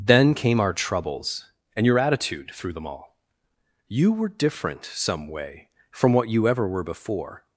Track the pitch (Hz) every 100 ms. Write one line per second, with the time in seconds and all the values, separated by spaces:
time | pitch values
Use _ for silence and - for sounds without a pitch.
0 | 101 123 139 147 120 117 98 85 - 92
1 | 76 69 - - - _ _ - 120 123
2 | 139 139 - 73 - - 92 80 78 71
3 | - _ _ _ _ _ _ _ _ 113
4 | 190 220 220 - 147 - 82 69 - -
5 | - 85 76 78 69 76 _ _ _ -
6 | 127 123 117 113 110 123 98 92 82 82
7 | - 98 69 - _